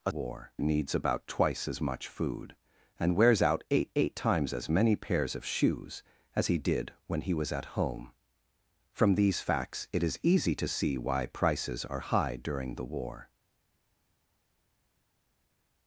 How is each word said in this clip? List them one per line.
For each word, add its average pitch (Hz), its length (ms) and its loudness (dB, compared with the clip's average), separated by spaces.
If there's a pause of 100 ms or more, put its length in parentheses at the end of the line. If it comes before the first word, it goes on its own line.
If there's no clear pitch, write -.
A 101 80 0
war 62 500 -4
needs 76 360 0
about 67 320 0
twice 76 420 0
as 67 100 -6
much 67 280 -4
food, 58 480 -6 (440)
and 87 160 2
wears 107 280 6
out 80 260 2
eight 139 240 0
eight - 240 0
times 82 380 0
as 62 160 -6
many 104 260 4
pairs 73 400 -2
of 65 100 -6
shoes, 69 600 -2 (320)
as 113 100 0
he 90 100 2
did 71 360 -2 (140)
when 78 160 -2
he 85 100 -2
was 76 180 0
at 71 260 -6
home. 60 360 -2 (800)
From 101 220 4
these 101 260 4
facts - 500 -4
it 85 140 0
is - 180 -2
easy 165 320 4
to 71 140 -4
see 71 280 -2
why 65 300 -2
prices 71 580 -2
are - 280 -6
high 71 240 0
during 65 380 -4
the 62 100 -6
war. 62 440 -8 (2500)